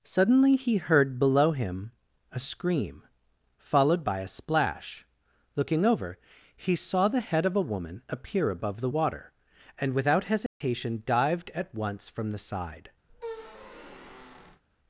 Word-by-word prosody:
Suddenly 260 +8 +5
he 250 -5 +1
heard 140 -8 +3
below 140 +3 +5
him 105 - -5 0.4
a 125 - -6
scream, 160 +4 -2 0.5
followed 150 +4 +3
by 95 -8 -2
a 95 - -8
splash; 95 - -2 0.5
looking 160 +5 +1
over, 150 - +1 0.4
he 180 -1 -1
saw 185 +3 +2
the 250 +3 0
head 165 -5 0
of 190 +1 0
a 200 - +4
woman 95 - -6
appear 190 - -2
above 100 +4 -5
the 130 - -1
water, 155 +4 -2 0.5
and 135 -1 -1
without 145 +7 +2
hesitation 130 - -3
dived 140 +9 +1
at 180 +1 -6
once 105 -2 -5
from 110 -2 -6
the 105 - -6
side. 90 -4 -7
140 Hz, 135 wpm, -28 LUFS, 110-180 Hz, 0.5 s, Suddenly